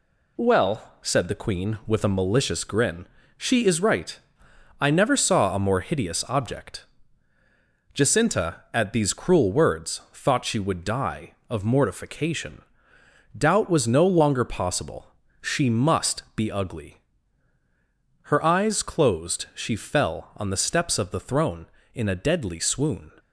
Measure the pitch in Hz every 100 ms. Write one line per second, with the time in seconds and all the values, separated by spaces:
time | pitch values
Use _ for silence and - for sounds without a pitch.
0 | _ _ _ - 233 214 98 110 - _
1 | - 113 87 104 - 90 98 110 - 110
2 | 107 95 92 120 - 85 - 98 117 82
3 | 90 - _ _ - 247 208 165 214 113
4 | 80 - _ _ - - - - 143 160
5 | 220 285 - 175 98 98 98 95 - 151
6 | 87 85 - 135 117 - - - - _
7 | _ _ _ _ _ _ _ _ _ -
8 | 139 214 233 107 82 - _ 123 101 117
9 | 101 - - 175 101 113 151 80 - -
10 | - - - 123 - 113 95 90 92 120
11 | 107 73 82 _ _ 117 104 131 113 -
12 | - - 156 151 - - _ _ _ _
13 | _ _ _ 107 147 202 214 165 113 127
14 | 185 175 147 127 113 - 90 - 73 53
15 | - _ _ _ - - 131 113 147 147
16 | - - - - 107 98 92 85 73 _
17 | _ _ _ _ _ _ _ _ _ _
18 | _ _ - 147 156 180 214 202 - -
19 | 139 82 85 - - - - 107 - 151
20 | 98 80 - - 101 95 - 165 175 -
21 | 98 92 - 131 156 85 - _ _ -
22 | 104 92 139 175 104 82 - - 156 87
23 | 78 - _